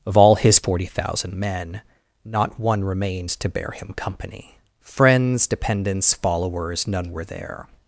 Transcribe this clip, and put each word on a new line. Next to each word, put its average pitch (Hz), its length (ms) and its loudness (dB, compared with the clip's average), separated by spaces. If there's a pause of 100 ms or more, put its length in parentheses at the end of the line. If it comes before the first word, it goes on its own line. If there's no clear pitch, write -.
Of 98 100 -4
all 104 200 10
his 110 240 6
forty 90 260 -2
thousand 92 500 -6
men, 95 460 -6 (420)
not 110 360 -4
one 110 240 0
remained 95 480 -4
to - 200 -6
bear - 220 -6
him - 240 -14
company. - 640 -10 (240)
Friends, 127 640 4
dependents, 98 680 -2
followers, 87 760 -2
none 90 240 -4
were 82 140 -8
there. - 440 -12 (180)